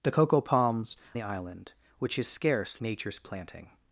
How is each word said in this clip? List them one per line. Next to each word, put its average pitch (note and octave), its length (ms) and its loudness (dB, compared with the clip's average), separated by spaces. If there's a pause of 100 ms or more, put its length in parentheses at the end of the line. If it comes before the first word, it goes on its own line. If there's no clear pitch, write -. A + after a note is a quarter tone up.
The C#3 80 2
cocoa D#3 320 6
palms A#2 540 2 (200)
the A#2+ 60 -4
island, F#2 520 -8 (260)
which - 200 -2
is A#2+ 80 -2
scarce - 540 -2
nature's A2 380 -6
planting. F2+ 520 -12 (200)